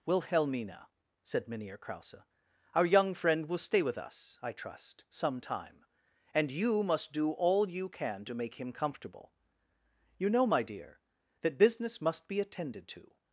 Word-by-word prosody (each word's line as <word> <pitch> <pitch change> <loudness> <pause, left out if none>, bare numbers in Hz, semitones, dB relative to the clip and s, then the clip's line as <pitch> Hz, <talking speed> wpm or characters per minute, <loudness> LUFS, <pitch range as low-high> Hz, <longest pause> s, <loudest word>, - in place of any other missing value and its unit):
"Wilhelmina," 155 - 0 0.3
said - - -2
Mynheer 105 -4 -9
Krause, - - -9 0.6
"our 175 +1 +5
young 195 +1 +6
friend 160 -3 +2
will 175 +1 -2
stay 380 - +4
with 475 +6 -2
us, - - -7
I - - -4
trust, - - -11
some 145 -6 0
time, - - -8 0.5
and 155 -1 +3
you 210 - +1
must 160 -6 +1
do 155 0 +1
all 185 +5 +3
you 185 +1 -5
can 100 - -6
to 120 - -6
make 120 -1 -5
him 125 -3 -8
comfortable. 145 +1 -6 0.9
You 195 +2 +1
know, 250 +2 +5
my 125 - +4
dear, 110 -3 -13 0.4
that 165 - -1
business 230 +1 +5
must 165 +1 +1
be 200 0 -3
attended 180 - -5
to - - -11
165 Hz, 160 wpm, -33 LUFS, 135-195 Hz, 0.9 s, young